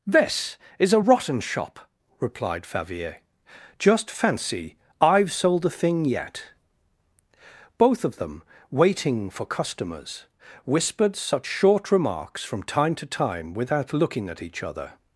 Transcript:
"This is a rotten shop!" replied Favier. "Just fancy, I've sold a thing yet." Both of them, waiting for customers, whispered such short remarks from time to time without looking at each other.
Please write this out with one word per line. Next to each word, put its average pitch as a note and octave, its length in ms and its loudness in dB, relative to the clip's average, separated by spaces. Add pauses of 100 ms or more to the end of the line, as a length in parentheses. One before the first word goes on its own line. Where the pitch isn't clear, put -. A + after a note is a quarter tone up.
"This - 500 2 (220)
is F#3 140 4
a A3 60 6
rotten F#3+ 420 4
shop!" - 480 -8 (320)
replied F#2 440 -4
Favier. E2+ 520 -6 (640)
"Just A3 300 4
fancy, G#2 680 -4 (240)
I've F3+ 320 4
sold F3+ 320 2
a F3 40 2
thing E3+ 360 0
yet." - 480 -4 (1200)
Both A#3+ 280 4
of B2+ 120 -4
them, D#2 260 -8 (280)
waiting C3 600 2
for G#2+ 140 -8
customers, - 800 -8 (400)
whispered E3 520 0
such - 300 -4
short G3+ 460 2
remarks G#2 520 0
from G2+ 200 -6
time D#3 320 0
to - 100 -12
time F2 480 -4
without C3 400 -2
looking D3 360 -2
at - 120 -12
each E2+ 220 -10
other. D2+ 300 -10 (220)